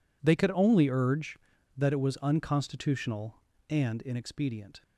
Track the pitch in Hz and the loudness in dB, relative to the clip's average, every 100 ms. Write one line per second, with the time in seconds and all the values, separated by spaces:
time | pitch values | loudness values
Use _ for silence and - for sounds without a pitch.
0 | _ _ 143 165 196 180 208 214 143 131 | _ _ 2 2 2 4 4 6 4 2
1 | 127 147 147 - _ _ _ 131 139 143 | 2 0 -4 -16 _ _ _ -2 0 2
2 | 135 127 139 156 - 143 - 135 - 131 | -2 -2 0 0 0 -2 -2 -6 -4 -2
3 | - 107 110 _ _ _ _ 151 127 113 | -4 -6 -8 _ _ _ _ -2 0 -4
4 | 127 123 - - 143 110 101 - _ | -6 -8 -8 -6 -6 -6 -12 -20 _